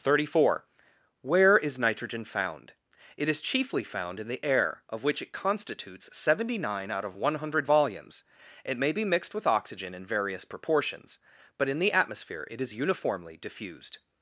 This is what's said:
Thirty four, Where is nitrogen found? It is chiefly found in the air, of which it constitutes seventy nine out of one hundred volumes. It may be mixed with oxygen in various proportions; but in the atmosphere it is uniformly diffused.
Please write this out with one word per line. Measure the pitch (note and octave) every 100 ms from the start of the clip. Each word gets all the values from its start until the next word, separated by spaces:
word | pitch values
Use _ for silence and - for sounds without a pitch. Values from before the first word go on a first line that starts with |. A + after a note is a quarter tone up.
Thirty | C#3 D3 D3+ E3
four, | B2+ E2+ _ _ _ _ _ _
Where | B2+ F3+ F#3+ G#3
is | D3+ B2+
nitrogen | A#2 A2 A#2 A#2
found? | A2 G#2 F#2 D2+ A#1 - _ _ - -
It | D3
is | D3
chiefly | - C4 B3+ C#3+
found | G#2 G2+ F2+ F#2
in | G#2+
the | B2+
air, | D3+ C3 E2+ - -
of | A2
which | C3+ C#3+
it | -
constitutes | - F#3+ G#2+ - A2 G2 F#2 -
seventy | - - E3 A3+ A#3
nine | A#2+ G2+ G2
out | G2
of | G2+ F#2
one | B2+
hundred | D3+ D3+ D3+ C#3+
volumes. | D3+ C#3 F2 - - _ _ - -
It | - B2
may | C#3
be | E3
mixed | G#3+ F3 -
with | - D3
oxygen | A2 - G2 F#2 F2+
in | F#2+
various | A2 G2+ F#2 -
proportions; | F#2+ - D#3 - - - - _ - - -
but | C3+
in | C#3+
the | G3
atmosphere | F#3 D#3+ G#2+ - E2 D2
it | A#2
is | B2+ G#2+
uniformly | D#3 F3+ C3 G2 E2 E2
diffused. | G#2 - G2 C#2 - - _ _